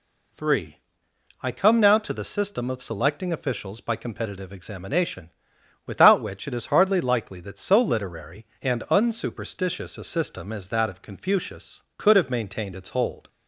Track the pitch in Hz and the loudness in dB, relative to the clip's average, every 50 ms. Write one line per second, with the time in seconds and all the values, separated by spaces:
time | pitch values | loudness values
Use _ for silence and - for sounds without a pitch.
0 | _ _ _ _ _ _ _ - 151 151 143 104 82 76 - _ _ _ _ _ | _ _ _ _ _ _ _ -6 0 2 2 2 0 -8 -16 _ _ _ _ _
1 | _ _ _ _ _ _ - _ - 127 123 - - 208 233 233 214 202 208 220 | _ _ _ _ _ _ -16 _ -6 -6 -4 4 4 4 6 6 6 6 6 4
2 | 214 - - 104 101 - - 202 208 - - 123 120 127 131 127 - - 110 98 | 2 -4 -4 -4 -4 -4 -2 -2 -4 -2 -2 -4 -4 -4 -4 -6 -4 -6 -2 2
3 | 117 147 147 - 190 180 170 - - 147 120 - - 98 104 113 _ - 113 - | 2 0 0 0 -4 -4 -4 -2 -2 -4 -4 -2 -6 -10 -10 -8 _ -6 -6 -4
4 | - - 104 - 117 101 101 90 98 85 98 95 - - 101 92 90 98 131 175 | -4 -8 -4 -4 -4 -4 -4 -8 -10 -10 -10 -12 -10 -10 -10 -8 -6 -2 -2 -2
5 | 175 - - - 80 82 _ _ _ _ _ _ _ _ _ _ _ - 113 - | -2 -2 -6 -12 -14 -16 _ _ _ _ _ _ _ _ _ _ _ -10 4 8
6 | 156 202 220 147 120 101 98 - - 127 123 120 - - 139 156 190 185 196 185 | 8 8 8 6 0 -6 -6 -6 -6 -6 -4 -4 -2 2 4 4 4 4 2 0
7 | 139 123 123 120 - - 95 92 85 101 95 - - - 190 233 247 180 123 107 | 2 2 0 0 0 -6 -14 -10 -10 -10 -10 -10 2 4 4 4 4 4 2 0
8 | 101 90 85 82 76 76 85 110 - _ _ _ - 131 123 117 - - 156 196 | 0 -4 -6 -10 -12 -12 -14 -16 -16 _ _ _ -2 -2 -2 -2 0 2 2 4
9 | 233 233 220 - - 120 - - 101 - - - 185 180 - - 95 85 - - | 4 2 0 -2 -4 -4 -4 -6 -6 -6 -4 -4 -4 -4 -2 -4 -6 -8 -6 -6
10 | - - - 170 151 - - - 85 101 110 104 90 - 117 113 113 104 92 - | -6 -4 -2 -2 -2 -2 -6 -8 -8 -6 -6 -8 -6 -2 0 0 0 0 -2 -10
11 | - - 98 - - 185 202 185 - - 92 82 - - - - _ _ _ - | -14 -14 -14 -8 -2 0 0 0 -2 -4 -10 -12 -12 -14 -16 -18 _ _ _ 0
12 | - 208 214 196 139 - 127 117 110 95 - - 107 98 92 95 90 - - 127 | 4 6 6 6 4 4 0 -2 -2 -4 -4 -6 -6 -6 -6 -10 -12 -4 0 0
13 | 120 92 76 80 _ - _ _ _ | 0 0 -2 -8 _ -20 _ _ _